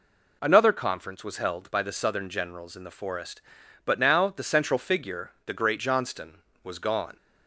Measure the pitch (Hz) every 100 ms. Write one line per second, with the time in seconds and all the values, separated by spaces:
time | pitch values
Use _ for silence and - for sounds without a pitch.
0 | _ _ _ _ 143 190 226 - 113 92
1 | - 95 104 - 104 87 - 101 98 -
2 | 110 101 95 95 87 87 87 95 90 -
3 | 98 90 85 - - - - - - 123
4 | 131 160 196 190 - 151 151 131 - 185
5 | 110 90 90 _ - 98 110 110 131 131
6 | 123 - 80 80 _ _ 95 87 107 110
7 | 82 - _ _